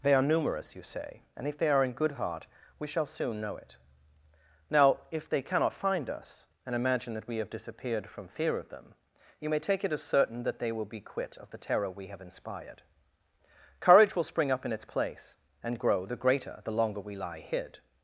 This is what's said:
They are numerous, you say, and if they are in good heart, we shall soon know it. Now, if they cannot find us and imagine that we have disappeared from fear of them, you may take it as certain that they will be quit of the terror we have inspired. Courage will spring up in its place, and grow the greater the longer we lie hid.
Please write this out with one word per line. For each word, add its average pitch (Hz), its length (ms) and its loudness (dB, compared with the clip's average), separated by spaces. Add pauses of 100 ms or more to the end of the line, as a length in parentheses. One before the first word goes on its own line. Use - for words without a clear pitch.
They - 100 6
are 131 100 6
numerous, 139 520 0
you 92 80 -12
say, - 380 -8 (160)
and 127 100 -4
if 147 100 -4
they 160 120 2
are 139 140 6
in 127 100 0
good 151 200 0
heart, 92 340 -4 (320)
we 151 80 -4
shall 151 180 0
soon 120 360 -4
know 104 140 -4
it. - 220 -16 (920)
Now, 143 280 8 (140)
if 160 180 -4
they 143 120 2
cannot 139 320 2
find 190 360 -2
us - 380 -10 (180)
and 123 80 -4
imagine 123 400 0
that 110 140 -6
we 117 100 -4
have 107 120 -2
disappeared 110 580 -6
from 95 200 -12
fear 156 300 -2
of 82 120 -8
them, 64 260 -14 (440)
you 151 100 -4
may 151 100 2
take 190 240 0
it 170 100 0
as 143 100 -4
certain 123 400 2
that 120 160 -2
they 117 120 0
will 110 140 -2
be 101 160 -10
quit - 360 -8
of - 120 -16
the 113 80 -12
terror 104 320 -2
we 95 180 -10
have 95 140 -10
inspired. 87 600 -12 (1000)
Courage 196 360 8
will 170 80 2
spring 143 280 0
up 127 140 -2
in 120 60 0
its 107 140 -4
place, - 500 -6 (260)
and 117 160 -4
grow 101 280 2
the 113 100 -4
greater 131 480 0
the 113 80 -4
longer 107 280 0
we 101 160 -8
lie 87 240 -6
hid. 80 400 -6 (240)